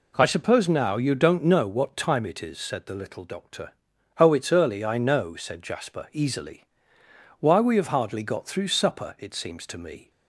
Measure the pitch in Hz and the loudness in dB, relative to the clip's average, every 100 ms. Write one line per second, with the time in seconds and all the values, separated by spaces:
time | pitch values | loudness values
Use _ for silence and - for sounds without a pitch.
0 | _ - 127 175 - 247 170 156 110 104 | _ 2 2 4 4 4 4 2 2 0
1 | 135 135 165 175 156 180 104 107 139 - | 0 4 4 4 4 2 2 -2 -4 -4
2 | - 135 101 80 82 76 - 95 - 98 | -2 0 -2 -8 -12 -10 -10 -10 -8 -10
3 | 95 - 90 87 _ - 78 _ _ _ | -10 -14 -14 -14 _ -14 -14 _ _ _
4 | _ - 165 143 - 175 151 101 107 117 | _ 4 6 6 2 2 2 0 -2 0
5 | 120 143 87 82 - 85 - 85 - - | 2 0 -2 -10 -12 -12 -10 -10 -10 -12
6 | - 151 147 - 76 - _ _ _ _ | -10 -4 -4 -4 -10 -16 _ _ _ _
7 | _ - - _ 147 185 240 220 160 143 | _ -20 -20 _ 4 4 4 2 2 0
8 | 110 110 107 107 - - 196 - 196 - | 0 -4 -4 -6 -4 -4 -2 0 0 -2
9 | 82 - 101 - 87 82 - 85 85 73 | -14 -12 -12 -10 -10 -12 -14 -12 -12 -16
10 | _ _ | _ _